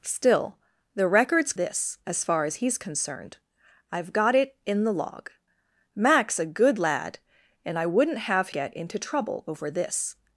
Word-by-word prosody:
Still, - - +2 0.4
the 195 -2 +2
record's 255 - +4
this 175 - -2
as 175 -2 -1
far 165 -2 +1
as 150 +1 -3
he's 250 0 -1
concerned; 150 - -6 0.5
I've 175 +2 -6
got 220 +4 +3
it 270 0 +2
in 205 +1 0
the 220 -1 +1
log. - - -7 0.7
Mac's 245 +1 +4
a 165 - -1
good 215 - +3
lad, 155 -5 -2 0.5
and 170 -1 -5
I 165 - 0
wouldn't 270 - +2
have 190 -3 0
get 140 -1 -5
into 170 +5 -7
trouble 280 +7 -4
over 155 -1 -7
this." 175 +3 -2
200 Hz, 160 wpm, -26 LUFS, 170-255 Hz, 0.7 s, record's